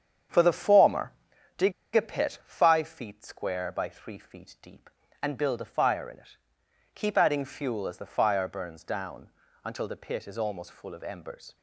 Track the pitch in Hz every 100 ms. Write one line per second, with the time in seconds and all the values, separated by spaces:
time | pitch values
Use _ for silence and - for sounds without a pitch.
0 | _ _ _ - 165 160 - 202 147 80
1 | - _ _ _ _ - 196 - _ 226
2 | 220 - - - _ - 170 160 151 -
3 | 107 101 - - 98 92 90 90 90 -
4 | - 101 - 92 87 - 90 87 - _
5 | _ _ 147 131 143 117 - - 135 98
6 | 64 - - - _ _ _ _ _ -
7 | 208 202 170 147 135 - 139 110 95 87
8 | 98 - 110 98 92 98 87 82 - 104
9 | 95 64 - _ _ _ 113 113 107 101
10 | - 120 - 101 107 95 87 - 98 85
11 | 82 92 78 - - _